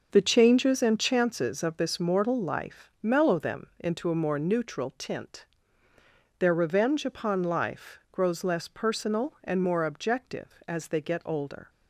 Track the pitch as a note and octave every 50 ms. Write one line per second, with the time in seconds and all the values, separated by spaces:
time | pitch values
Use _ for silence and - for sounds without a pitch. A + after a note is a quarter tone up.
0 | _ _ - G#3 F#3+ - - B3 A3+ A#3 B3 C4 - C4+ C4 B3+ B3 A3+ A3 G#3+
1 | - - B3+ A#3+ A#3+ A#3+ - - C3 A2+ G2+ - - E3 E3 - E3 D#3+ - -
2 | F3 E3+ F3+ G3 G#3 A#3+ C4 B3+ G3 D3 C3+ - - - - - - _ _ _
3 | - G#3+ B3+ C#4+ D#4+ D4+ F#3 E3 - B2 G#2+ - - _ _ _ - E3+ E3+ -
4 | - F3 E3 E3 D#3+ D3+ D3 C#3+ D3+ F3 G#3+ B3 A#3 - - - B2+ C3+ _ _
5 | - - F#3 B2+ - - - - - _ _ _ _ _ _ _ _ _ _ _
6 | _ _ _ _ _ _ _ _ F#3 F3+ E3+ E3 F3 D#3 E3+ G3 A3 B3+ D4+ C#4+
7 | - C4 _ - - G#3+ G3 F#3 F3 E3+ E3+ D#3 A#2 A2 B2+ - - - - -
8 | _ _ - - F#3 F3+ E3+ - - F#3 F3 E3+ - - _ - - A3 A3 -
9 | - A3+ G#3+ G#3+ B3 D#4 _ _ - - F3+ F#3 F3+ F3+ F3 E3+ D#3+ D#3 D3 -
10 | - G#3+ A#3 B3+ _ _ - - - - _ - - - E3+ E3 - - - D#3
11 | D3 - E3+ E3+ _ - D#3+ D3 C#3+ C#3 - - - - _ _ _